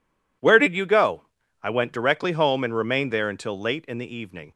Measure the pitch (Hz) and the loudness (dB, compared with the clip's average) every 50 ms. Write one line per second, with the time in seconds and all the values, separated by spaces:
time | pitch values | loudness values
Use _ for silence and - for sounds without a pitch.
0 | _ _ _ _ _ _ _ _ - 156 220 226 285 214 170 190 196 170 214 214 | _ _ _ _ _ _ _ _ 4 6 6 6 6 4 0 -4 0 2 4 4
1 | 180 107 85 - _ _ _ _ _ _ _ _ - 104 113 123 120 117 - 123 | 4 2 0 -6 _ _ _ _ _ _ _ _ -8 -2 -2 -2 -2 -2 -4 -2
2 | 117 135 151 - - 180 165 156 156 143 131 135 131 117 113 113 110 113 127 135 | 0 0 0 0 -2 -4 0 2 2 2 2 0 -2 -4 -2 -4 -2 -2 -2 -2
3 | 143 131 110 110 107 107 101 92 - 113 101 95 101 113 131 165 - - 120 117 | -2 -2 -2 -2 -2 -4 -6 -6 -8 -10 -8 -6 -4 -4 -4 -4 -8 -10 -10 -10
4 | 123 - 120 117 113 95 95 85 76 78 _ | -10 -10 -12 -14 -14 -14 -14 -18 -18 -18 _